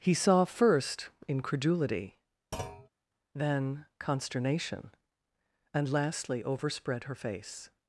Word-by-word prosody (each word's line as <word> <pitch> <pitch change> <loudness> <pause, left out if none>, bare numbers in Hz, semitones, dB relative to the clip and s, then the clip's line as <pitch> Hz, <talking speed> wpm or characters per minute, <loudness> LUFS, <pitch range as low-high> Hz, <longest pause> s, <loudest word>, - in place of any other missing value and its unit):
He 180 -2 +4
saw 185 +2 +7
first 200 - +3 0.2
incredulity, 145 - 0 1.2
then 145 0 -1
consternation, 135 +2 -2 0.8
and 145 -2 +1
lastly 145 -5 0
overspread 135 -1 -3
her 135 -1 -8
face. 110 -7 -8
145 Hz, 85 wpm, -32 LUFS, 135-150 Hz, 1.2 s, saw